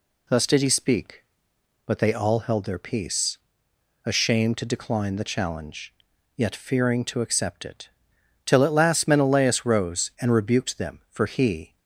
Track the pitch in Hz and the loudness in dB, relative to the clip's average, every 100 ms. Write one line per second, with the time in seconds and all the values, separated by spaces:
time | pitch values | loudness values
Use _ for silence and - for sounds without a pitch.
0 | _ _ _ 123 - 143 135 - - 110 | _ _ _ 0 2 2 2 0 0 -2
1 | - - _ _ _ _ _ _ - 107 | -2 -20 _ _ _ _ _ _ -6 0
2 | 107 110 107 113 - 110 98 90 - 117 | 0 0 0 0 0 -2 -2 -8 -4 -6
3 | 76 - - - _ _ _ _ _ _ | -4 -4 -4 -6 _ _ _ _ _ _
4 | - - - 113 113 117 117 120 - 110 | -4 -2 0 2 2 -2 -4 -6 -2 -2
5 | 101 98 104 - 90 80 76 - - _ | -2 -4 -4 -4 -4 -6 -12 -14 -18 _
6 | _ _ _ - 107 - - 127 123 120 | _ _ _ -4 -4 -4 -4 0 2 0
7 | 120 123 113 - 92 _ - - - _ | -4 -6 -2 -2 -4 _ -16 -16 -20 _
8 | _ _ _ _ - 135 147 151 165 156 | _ _ _ _ 4 4 6 4 2 2
9 | - 147 139 139 131 113 120 110 87 87 | 2 4 4 4 2 0 0 0 0 -4
10 | - - 123 117 104 123 - - 85 76 | -8 -4 2 2 4 0 0 -8 -10 -10
11 | _ - 107 - 127 80 78 _ | _ -4 -4 0 0 -2 -10 _